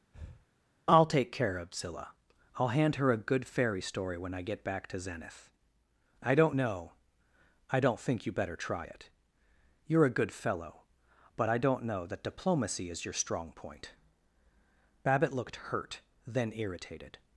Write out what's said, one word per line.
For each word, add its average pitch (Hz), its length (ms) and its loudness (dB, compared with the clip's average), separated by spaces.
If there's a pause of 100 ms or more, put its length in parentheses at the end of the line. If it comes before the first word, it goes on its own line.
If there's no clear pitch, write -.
(880)
"I'll 165 160 10
take 151 260 2
care 95 280 -2
of 87 160 -12
Zilla. - 380 -8 (420)
I'll 123 180 2
hand 151 220 4
her 135 160 4
a 113 60 4
good 127 280 0
fairy 110 360 0
story 92 360 -4
when 92 160 -6
I 92 80 -6
get 98 220 -6
back 95 240 -4
to 98 120 -6
Zenith." 90 520 -12 (720)
"I 123 100 2
don't 151 220 4
know 107 400 -2 (760)
I 131 120 4
don't 123 180 4
think 120 260 -2
you 110 60 0
better 90 240 -2
try 85 300 -6
it. - 260 -14 (760)
You're 160 180 8
a 127 140 4
good 107 120 2
fellow, 85 520 -4 (540)
but 110 120 2
I 117 100 2
don't 127 280 2
know 101 220 -2
that 95 180 -8
diplomacy 107 640 0
is 85 160 -8
your 90 80 -6
strong 82 400 -4
point." - 400 -14 (1120)
Babbitt 135 260 4
looked - 400 -6
hurt, - 300 -6 (260)
then 117 240 -2
irritated. 90 680 -8 (180)